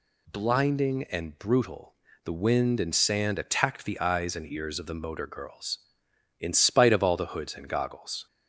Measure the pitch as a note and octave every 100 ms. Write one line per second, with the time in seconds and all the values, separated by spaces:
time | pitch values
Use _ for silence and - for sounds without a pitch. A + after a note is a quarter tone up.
0 | _ _ - G#2 A2 B2 C#3+ C#3+ C#3 C3
1 | - F2 D#2+ D2 G2+ B2+ G2 D2 - _
2 | _ _ - E2+ G#2 B2 B2 A#2+ E2+ -
3 | - G#2 G#2 F#2+ - - C3+ - - G2+
4 | F2 F2 F2 E2 D#2 D2+ D#2 D2+ D#2+ E2
5 | D#2+ D#2+ C#2+ - C2+ - - - _ _
6 | _ _ _ _ E2+ F2+ - - A#2+ G#2
7 | F#2+ F2 E2+ E2 D2 - C#2+ D2+ C#2 -
8 | - - - _